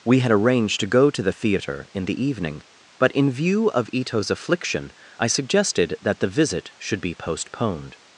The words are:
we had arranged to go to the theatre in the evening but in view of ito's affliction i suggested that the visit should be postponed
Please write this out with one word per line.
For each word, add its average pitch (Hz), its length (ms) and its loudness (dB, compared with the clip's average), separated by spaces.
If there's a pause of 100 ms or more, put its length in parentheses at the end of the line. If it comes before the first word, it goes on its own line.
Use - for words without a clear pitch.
we 127 160 6
had 127 120 2
arranged 110 500 2
to 110 60 -2
go 127 240 6
to 117 120 -6
the 92 100 0
theatre 80 600 -2
in 92 120 -4
the 101 200 -2
evening 85 380 -4 (360)
but 127 140 4
in 139 180 2
view 185 400 0
of 120 220 -2
ito's 120 380 -2
affliction - 640 -4 (260)
i 117 80 0
suggested 120 760 0
that 104 200 0
the 104 80 0
visit 104 500 -2
should - 220 -4
be 85 140 -6
postponed 80 840 -6 (200)